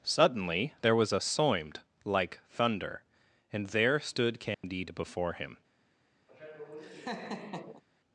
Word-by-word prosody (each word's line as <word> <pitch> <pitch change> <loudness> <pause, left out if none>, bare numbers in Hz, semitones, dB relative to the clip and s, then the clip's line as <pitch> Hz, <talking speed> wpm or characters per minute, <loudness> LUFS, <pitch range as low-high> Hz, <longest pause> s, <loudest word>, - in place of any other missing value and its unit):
Suddenly, 90 - +3
there 115 -1 +6
was 110 -3 +4
a 95 - +3
soimd 95 - +1 0.3
like - - 0
thunder, 115 -6 -1 0.5
and 105 -1 -4
there 110 +8 +4
stood 120 -5 -1
Candide 95 -4 -6
before 90 -2 -4
him. - - -9
105 Hz, 95 wpm, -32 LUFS, 90-120 Hz, 0.5 s, there